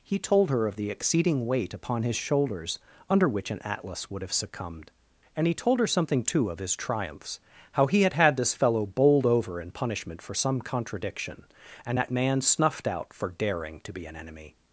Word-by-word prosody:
He 200 - -3
told 200 -1 +3
her 120 -5 +1
of 100 - -6
the 105 -1 -4
exceeding 165 - +1
weight 125 0 -2
upon 120 -2 -4
his 120 -1 -1
shoulders, 115 - -1 0.3
under 195 -1 +5
which 100 -2 -4
an - - -5
Atlas - - -7
would 100 -1 -8
have 95 - -7
succumbed. 80 -3 -4 0.4
And 155 +2 +1
he 170 - +2
told 245 +8 +1
her 230 - +3
something 155 - +1
too 130 - +1
of 85 - -9
his 95 -1 0
triumphs; - - -6 0.3
how 135 - +4
he 205 +5 +4
had 190 -1 +4
had 155 -4 +6
this 125 -2 +2
fellow 115 -3 +2
bowled 135 +7 +4
over 115 -8 +1
in 85 +1 -12
punishment 100 -8 -6
for - - -11
some 135 +5 +1
contradiction, 120 -1 -6 0.4
and 120 +1 -2
that 125 0 -1
man 130 +2 +1
snuffed 155 +3 +3
out - - -5
for - - -5
daring 85 -5 -4
to - - -12
be 90 -2 -10
an 80 0 -13
enemy. 80 -1 -15
120 Hz, 205 wpm, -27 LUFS, 95-145 Hz, 0.4 s, had